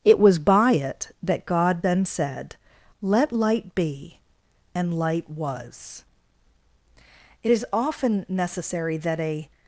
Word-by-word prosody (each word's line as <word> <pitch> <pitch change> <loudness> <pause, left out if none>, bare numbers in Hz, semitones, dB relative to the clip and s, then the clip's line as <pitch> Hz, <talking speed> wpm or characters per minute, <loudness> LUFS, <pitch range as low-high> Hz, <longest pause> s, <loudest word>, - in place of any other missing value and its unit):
It 440 +1 +8
was 195 -5 +8
by 200 +10 +6
it 135 -3 -3
that 185 - -2
God 175 0 +1
then 185 +1 +2
said, 140 -7 -4 0.4
"Let 215 +9 +2
light 220 -4 0
be, 155 -6 -4 0.6
and 175 -2 -2
light 165 -1 -2
was." 135 -6 -8 1.4
It 230 - -1
is 240 0 +4
often 240 -6 -1
necessary 175 -3 -3
that 165 0 -3
a 155 -2 -5
180 Hz, 125 wpm, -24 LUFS, 160-210 Hz, 1.4 s, It